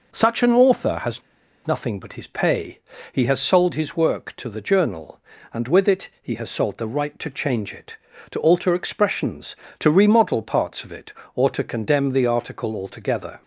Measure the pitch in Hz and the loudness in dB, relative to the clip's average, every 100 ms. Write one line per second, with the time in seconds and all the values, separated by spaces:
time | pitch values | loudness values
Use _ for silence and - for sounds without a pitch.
0 | _ - 226 233 240 240 262 - 107 82 | _ 0 0 2 2 6 4 4 0 -2
1 | 120 - _ _ _ _ - 131 123 98 | -6 -8 _ _ _ _ -6 -4 -2 -6
2 | 95 - - - 175 113 85 - _ - | -8 -14 -14 -2 0 0 -4 -14 _ -20
3 | - - 123 131 - 185 180 135 151 - | -6 -2 0 0 4 4 4 -2 -6 0
4 | 156 101 - - 120 104 - 190 143 82 | 0 0 -8 -10 -10 -8 0 2 2 -2
5 | 78 - _ - - 117 120 180 196 190 | -12 -20 _ -20 -12 -8 2 2 2 -2
6 | - _ - 117 113 - 113 - 110 135 | -4 _ -8 -6 -6 -2 -2 -2 -6 -4
7 | 147 _ 147 - 147 120 101 - - - | -4 _ -10 -6 -2 -2 -4 -12 -18 -20
8 | _ - - - 156 175 185 175 - - | _ -20 -10 0 2 2 2 -2 -4 -2
9 | 196 - 123 73 - - - - 156 165 | 0 0 -4 -6 -14 -16 -20 0 4 6
10 | 208 226 - 117 - 135 92 - - 80 | 6 6 4 0 0 0 0 -6 -12 -14
11 | - - - - 131 131 123 117 107 147 | -14 -20 -10 0 0 0 -4 -4 0 0
12 | 139 131 120 120 - 113 110 107 95 - | 2 2 2 0 -2 -6 -6 -4 -8 -8
13 | 120 113 87 - | -4 -4 -6 -14